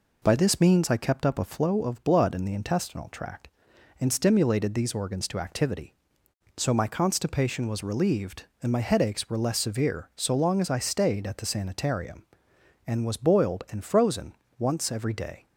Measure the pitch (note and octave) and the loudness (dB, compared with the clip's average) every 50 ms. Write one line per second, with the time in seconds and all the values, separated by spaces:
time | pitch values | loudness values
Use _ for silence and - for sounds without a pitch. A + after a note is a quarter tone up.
0 | _ _ _ _ _ G#2+ A2+ C3+ F3+ G3+ - - F3 F3+ F#3 F3+ E3 - B2+ A2+ | _ _ _ _ _ 4 4 6 4 2 4 4 6 6 6 6 4 2 0 0
1 | - - C3 - - C#3+ - - G2+ - - - D3 E3+ G3 G#3+ - B2 A#2+ - | 2 -2 -2 2 0 -2 0 0 -6 -6 -2 -2 0 0 0 0 -2 -4 -6 -2
2 | _ C#3+ F3 F3 A#2+ F#2 F#2 F#2 F#2 G2 G2 G2+ G2+ - F3 F3+ - - - - | _ 4 6 6 4 4 2 -2 -4 -2 -4 -4 -2 -2 -2 -2 -2 -4 -10 -14
3 | - - - - - - - - - - _ _ _ _ _ _ - _ _ _ | -14 -12 -12 -12 -10 -12 -12 -16 -20 -20 _ _ _ _ _ _ -20 _ _ _
4 | B2+ C3 - - - F#3+ A3 G#3 D#3+ B2 A2 G#2+ G#2 G#2 G#2+ A#2+ A#2 A#2+ - G#2+ | -2 0 0 2 4 4 6 6 6 4 4 2 2 0 0 -2 -2 -2 -4 -6
5 | G2+ F#2 G2 F#2 - - - F#2+ F2 - _ - D#3 C3+ G#2+ - D2 - _ _ | -6 -4 -6 -6 -6 -6 -6 -6 -8 -6 _ -2 -2 -2 -2 -8 -10 -16 _ _
6 | _ _ _ _ _ _ _ _ _ _ _ - - C3 B2 A2+ A2 A2 - - | _ _ _ _ _ _ _ _ _ _ _ -4 -2 0 2 2 0 0 0 0
7 | E3+ F#3+ - - - - - C#3 C3+ B2+ - - B2 A2 G#2+ G#2 - G2 G2+ B2 | 0 0 0 -2 -4 -2 0 0 -2 0 -2 -4 -4 -4 -4 -6 -4 -4 -2 0
8 | F3+ G3+ D3 G#2 G2 F#2 - - - _ _ _ - A#2+ A#2+ A#2+ A#2 - G#3+ A3 | 0 0 0 -2 -4 -8 -10 -14 -20 _ _ _ -2 -2 0 0 0 0 2 2
9 | C#3+ G#2+ G#2 - - _ A2+ A2 A#2 A#2 A#2 - - A2+ G#2 B2+ D3 C#3 - D#2+ | 2 0 0 -6 -6 _ -2 -2 -2 -2 -2 -2 -4 -2 -2 0 0 0 -2 -4
10 | - _ _ - - - B2+ C3+ D#3 F3 F#3+ G3 F#3 - C3 B2 - - - - | -12 _ _ -8 -2 -2 0 2 2 2 2 0 0 0 -2 -2 -2 -4 0 0
11 | G3+ E3+ G#2+ G2+ G2 G2+ G2+ - - - - G#2+ F#2+ F#2 F2 - - C#3+ C3 F#2 | 2 2 0 -2 -4 -6 -8 -6 -6 -6 -4 -4 -4 -4 -6 -4 -2 -2 -2 -2
12 | E2+ - - - _ _ _ _ _ _ _ _ _ _ _ _ _ - A#2 A#2 | -6 -10 -14 -18 _ _ _ _ _ _ _ _ _ _ _ _ _ -4 -2 -2
13 | A#2 A2+ G#2+ - B2 D#3+ F#3+ G3+ D3 F#2 F2+ F#2+ - - - G#2 - - - G#3+ | 0 -2 -4 0 2 4 4 6 4 2 0 -6 -8 -8 -8 -10 -6 2 2 2
14 | A#3+ G#3+ C3+ G2 - - - _ _ _ _ - A#2+ B2+ D3+ D#3+ - - A2+ A2 | 4 2 0 -4 -10 -12 -18 _ _ _ _ -2 -2 0 0 -2 -4 -4 -4 -4
15 | A2+ A2 G#2+ G#2 F2 D2+ - - _ _ _ | -4 -4 -4 -4 -8 -10 -10 -14 _ _ _